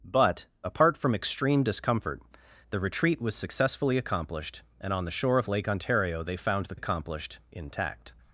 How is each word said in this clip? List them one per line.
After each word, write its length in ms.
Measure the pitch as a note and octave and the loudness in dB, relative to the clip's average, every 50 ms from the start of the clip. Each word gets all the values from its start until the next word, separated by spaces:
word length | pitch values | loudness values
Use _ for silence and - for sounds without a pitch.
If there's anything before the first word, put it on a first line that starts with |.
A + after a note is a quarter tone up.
| - | -12
But, 420 | F#2+ F2+ C3 B2+ F#2+ F2 - - _ _ _ - | 0 4 4 6 6 4 0 -10 _ _ _ -10
apart 340 | F#2 - - D#3 E3 D#3+ | -10 4 6 4 4 6
from 160 | - - C3+ A2+ | 2 2 2 2
extreme 500 | G2 - - - - C#3+ C#3 C#3+ C#3 C3+ | 2 0 -4 -2 0 2 4 4 4 4
discomfort, 580 | A2+ G2 - - - A#2+ A2 - - C#2 B1 - - - - - - - - - _ | 2 0 0 2 2 0 2 0 -4 -6 -6 -12 -20 -20 -20 -20 -20 -20 -20 -10 _
the 100 | - G2 | -4 -2
retreat 420 | F#2 F#2+ - - - E3 E3+ - | -2 -2 0 0 0 0 0 0
was 140 | A#2+ A2+ - | -2 -4 -4
successfully 640 | - - F#2 - - C3+ C3 - - D3 C3+ B2+ | -4 -4 -4 0 2 2 2 2 0 0 0 0
accomplished, 640 | C3 B2 - G#2 F2 D#2+ - E2 D#2 D2+ - - - - _ _ _ | 0 0 -2 -4 -4 -4 -4 -6 -8 -8 -8 -12 -14 -20 _ _ _
and 140 | - G2 G2 | -4 -2 -2
on 120 | F#2 F2+ | -2 -2
the 60 | F2 | -4
shore 260 | - - - C3 B2+ | -2 0 0 2 2
of 100 | B2+ A#2+ | 2 2
Lake 200 | - G2+ G#2 G2 | 2 -2 -2 0
Ontario 560 | A2 G2+ F#2 - - B2 A2 F#2+ F2 E2 E2 E2 | 0 -2 -2 0 0 2 2 2 0 -2 -4 -4
they 140 | E2+ F2+ | -4 -6
found 280 | F2+ - A2+ G2 G2+ F#2 | -2 -2 -2 0 0 -2
the 100 | - F2+ | -6 -8
accomplished 640 | - - - F#2+ E2 D2+ E2 D#2+ D2+ - - - - _ _ | -8 -4 -4 -4 -4 -4 -6 -8 -8 -8 -12 -14 -18 _ _
intact. 600 | - G2+ D#2+ C#2 - - F#2 D2+ - - _ - - - - _ | -14 -12 -12 -8 -4 -4 -4 -4 -6 -10 _ -20 -20 -20 -20 _